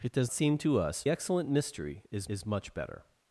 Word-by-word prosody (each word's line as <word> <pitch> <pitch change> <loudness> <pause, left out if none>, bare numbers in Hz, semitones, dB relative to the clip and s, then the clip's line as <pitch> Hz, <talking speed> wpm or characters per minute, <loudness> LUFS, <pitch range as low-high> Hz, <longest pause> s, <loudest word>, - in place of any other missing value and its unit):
It 125 - -2
does 125 -3 +2
seem 150 -1 +4
to 150 -3 +4
us - - -1
Excellent 170 0 +1
Mystery 140 - -1
is 105 0 -5
is 105 0 -6
much 105 -2 -3
better. - - -8
135 Hz, 200 wpm, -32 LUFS, 105-150 Hz, -, seem